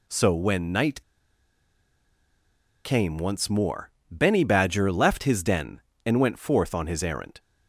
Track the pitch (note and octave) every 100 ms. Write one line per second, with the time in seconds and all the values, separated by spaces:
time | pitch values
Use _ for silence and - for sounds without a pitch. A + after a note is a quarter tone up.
0 | _ - A2 E2+ G2 F#2+ E2+ F#2+ D3+ -
1 | _ _ _ _ _ _ _ _ _ _
2 | _ _ _ _ _ _ _ _ - B2+
3 | F#2 D#2+ F2+ G2 - G#2 F#2+ - - _
4 | _ E2+ E3 G#3+ B2 G2+ F#2+ F#2+ G2 F2+
5 | D#3+ - C#3 A2 F2 F2 B1 - _ _
6 | A2+ A#2 C3 - - C3+ F2 E2+ D#2+ E2
7 | E2+ C2+ G1+ - _ _